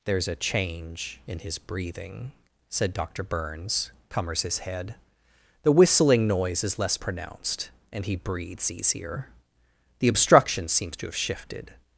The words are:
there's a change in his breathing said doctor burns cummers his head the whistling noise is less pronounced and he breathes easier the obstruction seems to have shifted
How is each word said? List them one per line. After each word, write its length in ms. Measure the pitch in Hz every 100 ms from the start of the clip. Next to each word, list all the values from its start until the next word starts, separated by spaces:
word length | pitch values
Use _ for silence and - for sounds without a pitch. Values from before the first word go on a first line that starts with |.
there's 220 | - 95 87
a 80 |
change 840 | 85 - 110 92 82 82 82 - - -
in 120 | 87
his 200 | 98 -
breathing 720 | - 90 87 87 92 104 127 - _ _ _
said 220 | - 101
doctor 300 | 92 80 -
burns 720 | - 85 78 80 98 - - - _
cummers 320 | - 85 82
his 180 | 92 -
head 360 | - 92 95 - _ _ _ _ _ _
the 100 | 156
whistling 560 | 151 180 - 151 120 110
noise 360 | 92 92 87
is 160 | 104 -
less 180 | 95
pronounced 760 | - - 87 82 - - - - - _
and 140 | 107
he 100 | 101
breathes 560 | 92 - 90 87 90 -
easier 560 | 92 - - 85 110 - - _ _ _ _ _ _
the 80 | 123
obstruction 640 | 107 - 156 - - 82
seems 260 | - 82 -
to 100 | -
have 100 | -
shifted 560 | - - - 53 - - _